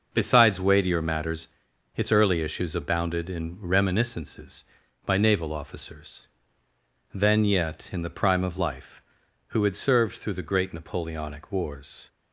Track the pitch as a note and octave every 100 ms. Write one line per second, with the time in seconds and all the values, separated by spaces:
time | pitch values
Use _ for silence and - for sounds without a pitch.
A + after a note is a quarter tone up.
0 | _ A#2 - B2 A2+ F2+ F#2+ G2 F#2 E2+
1 | D#2+ D#2 D#2+ D#2+ - _ _ _ _ -
2 | - G#2+ G#2 E2+ D#2 - F2 E2 D2+ E2+
3 | E2+ E2+ E2+ F2 E2 F#2 F#2+ F#2+ G2 F#2+
4 | B2 E2+ D2+ - D2+ - - _ _ _
5 | - F#2+ A2 G2 D#2+ D2+ C#2+ - - D2+
6 | D#2 - _ _ _ _ _ _ _ _
7 | _ G2 G#2 G#2+ G#2+ G2 D#2+ D#2 - F2+
8 | E2 - G2+ F#2 F2+ E2 E2 C#2 - -
9 | _ _ _ _ _ A2+ G#2 F#2+ - B2+
10 | A2 - - F#2 D#2+ F#2+ F#2 E2+ - F2+
11 | E2 D#2+ D2+ D2 - F#2+ D#2+ C#2+ - -
12 | - _ _